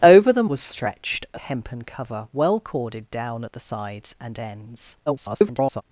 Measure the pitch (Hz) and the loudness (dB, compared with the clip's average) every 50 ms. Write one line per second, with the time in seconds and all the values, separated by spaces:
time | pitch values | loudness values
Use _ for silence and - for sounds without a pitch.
0 | - 175 185 202 208 254 240 247 233 190 139 127 - - - - 123 104 - _ | 12 12 12 12 10 8 2 2 0 0 -2 -4 -4 -8 -6 -4 -4 -6 -6 _
1 | - - - - - _ - - - - 139 120 110 - 127 120 117 - - - | -10 -8 -8 -8 -10 _ -14 -14 -8 -6 -8 -6 -6 -10 -12 -12 -12 -14 -12 -12
2 | 127 - 117 107 110 - - 135 151 175 208 220 _ - - 139 120 113 113 113 | -10 -8 -8 -10 -10 -6 -2 0 2 2 2 0 _ -6 -6 -4 -4 -4 -8 -10
3 | 110 _ - 117 117 120 117 117 117 113 - 123 - - 117 107 104 101 104 104 | -12 _ -8 -6 -6 -4 -6 -8 -8 -10 -10 -10 -8 -8 -6 -6 -8 -8 -10 -6
4 | - - - _ 127 117 113 113 117 107 101 107 107 113 117 - - - - _ | -6 -6 -6 _ -12 -12 -10 -10 -10 -10 -12 -14 -16 -14 -6 -4 -4 -4 -4 _
5 | _ 151 143 131 - 101 - - - 104 120 123 135 135 - - - _ | _ -4 -4 -4 -6 -10 -2 -2 -2 -2 0 -2 -2 -2 -2 -6 -10 _